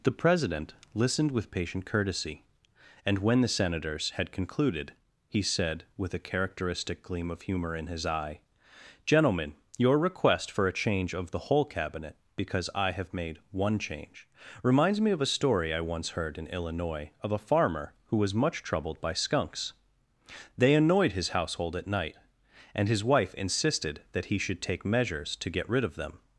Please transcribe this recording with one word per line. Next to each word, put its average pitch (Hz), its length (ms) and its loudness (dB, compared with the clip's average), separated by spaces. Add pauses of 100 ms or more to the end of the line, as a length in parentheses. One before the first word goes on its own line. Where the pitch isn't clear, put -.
The 131 80 6
President 117 600 0 (220)
listened 127 340 2
with 120 220 -2
patient 92 340 -4
courtesy, 95 580 -2 (600)
and 101 140 2
when 117 220 4
the 117 180 2
Senators 80 520 -2
had - 200 -4
concluded, 90 640 -2 (360)
he 104 140 0
said, 82 400 -2 (120)
with 95 200 -4
a - 140 -10
characteristic 92 760 -4
gleam 85 260 -6
of 82 140 -8
humor 87 340 -2
in 80 120 -8
his 82 180 -6
eye: 78 340 -4 (640)
"Gentlemen, 101 520 2 (200)
your 127 220 6
request 151 520 2
for 98 180 2
a 90 60 0
change 95 400 0
of 87 180 -6
the - 200 -4
whole 143 140 4
Cabinet 78 500 -8 (220)
because 92 360 -2
I 95 180 0
have 92 200 -6
made 82 280 -6 (120)
one 101 260 0
change, - 480 -10 (380)
reminds 160 380 4
me 214 100 4
of 170 80 0
a 139 160 0
story 87 380 2
I 82 80 -2
once 82 340 -4
heard 80 220 -4
in 82 100 -8
Illinois 82 640 -4 (100)
of 104 140 -2
a 104 120 -4
farmer 98 460 2 (140)
who 117 100 0
was 101 180 2
much 131 280 0
troubled 80 400 -4
by 82 100 -2
skunks. - 640 -2 (840)
They 127 180 6
annoyed 160 380 6
his 90 240 -2
household 85 400 -2
at 95 180 -4
night, 85 220 -2 (580)
and 104 140 2
his 107 160 2
wife 120 300 2
insisted 92 800 -2
that 92 180 -2
he 101 60 2
should 92 240 -4
take - 240 -4
measures 98 500 -2
to 85 200 -6
get 87 120 -2
rid 120 160 0
of 82 120 -6
them. 76 240 -8 (180)